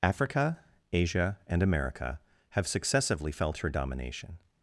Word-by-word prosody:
Africa, 140 - +3 0.3
Asia, 90 +2 +2
and 85 -2 +1
America, 70 -9 0 0.3
have - - 0
successively 75 0 +2
felt 75 0 -2
her - - -1
domination. 65 +3 -5
85 Hz, 115 wpm, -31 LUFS, 70-95 Hz, 0.3 s, Africa